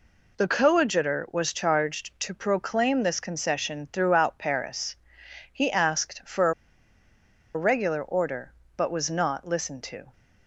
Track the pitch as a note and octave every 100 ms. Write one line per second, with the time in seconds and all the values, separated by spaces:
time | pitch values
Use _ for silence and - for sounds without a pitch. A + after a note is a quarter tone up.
0 | _ _ _ - - - C#4 E4+ C4+ F3
1 | D3 C#3+ - E3+ D#3+ - E3+ D3+ D3+ D3+
2 | - _ - F#3 G#3 G3 - A3+ B3 C4+
3 | G3 E3 - E3 E3+ C#3+ - D3 D3 F#3
4 | F#3 E3+ D#3+ - D#3 C#3 - - - -
5 | _ - - - - - C#4 F#3+ D#3+ D#3
6 | - - - - F3 E3 _ _ _ _
7 | _ _ _ _ _ D#3+ F#3 B3+ F#3+ D3+
8 | - F#3 D#3+ B2+ B2 _ _ - D#3+ E3
9 | D3 E3 D#3+ C#3 F3 E3+ - C3+ - G2+
10 | - _ _ _